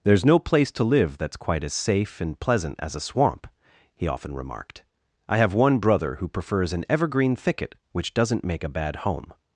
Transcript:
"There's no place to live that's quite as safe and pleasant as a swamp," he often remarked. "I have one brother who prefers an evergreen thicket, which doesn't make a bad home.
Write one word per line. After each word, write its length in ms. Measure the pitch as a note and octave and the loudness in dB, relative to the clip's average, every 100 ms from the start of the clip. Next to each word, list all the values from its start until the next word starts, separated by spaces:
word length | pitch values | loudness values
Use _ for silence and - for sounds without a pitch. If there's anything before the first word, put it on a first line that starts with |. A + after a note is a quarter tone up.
"There's 220 | G2+ G2+ | 6 6
no 140 | B2 E3+ | 6 4
place 320 | - D#3 C#3 | 4 2 2
to 120 | - | 0
live 360 | A2+ C#3 E2 C#2 | 2 2 2 -2
that's 180 | D2+ - | -8 -6
quite 260 | - D#2+ | -2 -2
as 100 | D2 | -2
safe 480 | - - G2+ G#2 - | -4 0 0 -2 -6
and 180 | E2 D2 | -8 -4
pleasant 360 | - A#2 D#2+ - | -2 0 -2 -8
as 160 | D#2+ | -8
a 40 | D2 | -8
swamp," 460 | - B2 C3+ - - _ _ _ _ | -6 0 0 0 -18 _ _ _ _
he 120 | _ E2+ | _ -4
often 260 | C2 D2 | -4 -8
remarked. 500 | C#2 C2 A1 - - _ _ _ _ - | -10 -10 -12 -14 -20 _ _ _ _ -4
"I 80 | G#2+ | 2
have 160 | G#2+ | 2
one 240 | G2+ C3+ C3 | 4 4 4
brother 380 | G#2 F#2+ D2+ | 4 2 0
who 120 | C#2+ F2 | -4 -6
prefers 460 | - - G2+ F2+ | -6 -4 -2 0
an 120 | F2 - | -4 -2
evergreen 460 | D3+ E3 C3 C3 | -2 0 0 0
thicket, 400 | B2 - - - - _ | 0 -2 -4 -8 -10 _
which 240 | F2+ - | -6 -2
doesn't 280 | A2+ A#2 A#2+ | -2 0 0
make 200 | - E2 | -2 -4
a 60 | D2 | -4
bad 360 | D#2+ D2+ - | -4 -4 -2
home. 280 | G2+ C#2+ - - _ | -4 -4 -8 -20 _